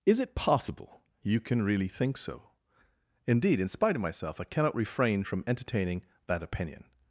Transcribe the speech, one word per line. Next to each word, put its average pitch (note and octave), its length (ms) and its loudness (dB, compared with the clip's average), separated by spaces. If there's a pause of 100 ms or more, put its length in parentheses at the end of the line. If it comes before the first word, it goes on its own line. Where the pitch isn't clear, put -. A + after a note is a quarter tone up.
"Is A3 140 6
it - 160 -4
possible - 640 -2 (200)
you G#2+ 180 2
can A#2 220 0
really G2 260 2
think C3 300 -2
so?" - 340 -12 (760)
"Indeed, B2 340 4
in F#2+ 80 0
spite G#3+ 280 0
of A#2+ 60 -4
myself, D#2+ 380 -4
I F2+ 60 -6
cannot D3+ 300 0
refrain A2 480 0
from G2 220 -4
entertaining F2+ 600 -2 (220)
that E2+ 160 -2
opinion. - 480 -8 (180)